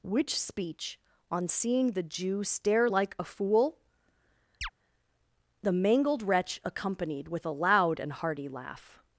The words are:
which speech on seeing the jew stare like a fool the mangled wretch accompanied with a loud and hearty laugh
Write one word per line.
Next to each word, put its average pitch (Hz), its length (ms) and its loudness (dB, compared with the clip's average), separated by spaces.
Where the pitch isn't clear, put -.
which 220 360 -2
speech - 600 -8
on 180 180 -2
seeing 247 440 0
the 180 120 -4
jew 185 400 -4
stare 220 460 2
like 196 320 0
a 175 60 -6
fool 220 540 2
the 196 100 2
mangled 233 500 4
wretch 185 420 0
accompanied 165 640 -4
with 165 160 -4
a 160 60 -2
loud 175 480 4
and 147 120 -6
hearty 143 360 -4
laugh 131 540 -12